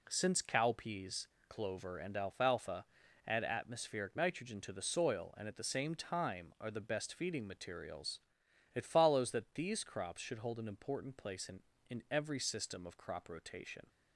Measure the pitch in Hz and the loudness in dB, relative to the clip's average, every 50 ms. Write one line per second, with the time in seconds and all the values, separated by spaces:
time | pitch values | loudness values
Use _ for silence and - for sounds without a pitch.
0 | _ - - - - 185 185 - - - - 117 113 120 113 - - 117 107 95 | _ -2 0 4 4 6 4 4 2 4 4 6 6 6 4 2 -4 -4 -4 -4
1 | 95 95 - - - _ _ _ _ _ - - 107 95 95 92 95 90 90 87 | -4 -6 -6 -8 -8 _ _ _ _ _ -4 -2 -2 -2 -2 -2 -4 -6 -6 -4
2 | 85 101 101 104 98 95 - - 127 131 127 113 - - 90 90 - _ _ - | -6 -4 -2 -2 -2 -2 2 4 6 6 6 4 2 -4 -6 -6 -6 _ _ -20
3 | - - - - _ - 110 117 107 - 113 113 - - 120 117 - - - 110 | -20 -20 -20 -12 _ 0 0 2 2 2 0 -2 -2 -6 -8 -8 -8 -4 -2 -2
4 | 101 95 _ 143 170 185 175 - 127 123 110 98 - - 95 95 - - - 170 | -4 -2 _ 2 2 2 2 -2 -10 -8 -8 -6 -6 -8 -8 -4 -4 0 2 4
5 | 170 147 110 87 85 92 - - 104 107 104 - 113 - - 131 139 156 165 - | 4 4 4 2 -2 -6 -8 -8 -8 -8 -6 -6 -4 -2 0 0 0 0 -2 -4
6 | - - 175 175 170 131 95 87 85 78 - _ - 110 104 110 98 - 113 107 | -4 -2 0 0 2 0 -2 -4 -8 -12 -12 _ -8 -4 -4 -4 -2 0 0 0
7 | - - - - 156 185 170 139 107 98 90 _ - - 87 85 80 80 80 71 | 0 -4 -6 -4 -2 -2 -2 -2 -4 -4 -8 _ -8 -8 -6 -6 -6 -8 -8 -6
8 | 73 - - - _ _ _ _ _ _ _ _ _ _ _ 123 - - - 165 | -6 -6 -8 -8 _ _ _ _ _ _ _ _ _ _ _ -4 -4 6 8 10
9 | 165 156 147 131 127 - - 117 104 _ _ - - 190 220 214 - - - 107 | 10 10 8 8 4 4 0 -2 -2 _ _ -2 -2 0 0 -2 -4 -4 -4 -4
10 | 92 87 85 - - - 131 110 110 117 117 113 113 107 101 - - - 139 113 | -2 -2 -4 -8 -6 -6 -6 -4 -2 -4 -2 -2 -4 -6 -6 -6 -2 -2 -2 -2
11 | 92 135 131 - - 101 95 92 - - 95 95 _ _ _ _ _ _ 123 117 | -2 -8 -10 -6 -4 -4 -4 -4 -6 -8 -10 -14 _ _ _ _ _ _ -8 -8
12 | - _ 143 151 147 151 147 127 - - - 107 - - - 95 87 87 - - | -4 _ 0 0 2 0 -2 -2 0 -2 -2 -2 -4 -4 -6 -8 -8 -10 -12 -10
13 | - - 90 87 - - 82 80 _ - - - - - - - - _ _ _ | -6 -4 -4 -4 -4 -8 -10 -10 _ -10 -10 -10 -10 -10 -12 -12 -14 _ _ _
14 | _ _ _ | _ _ _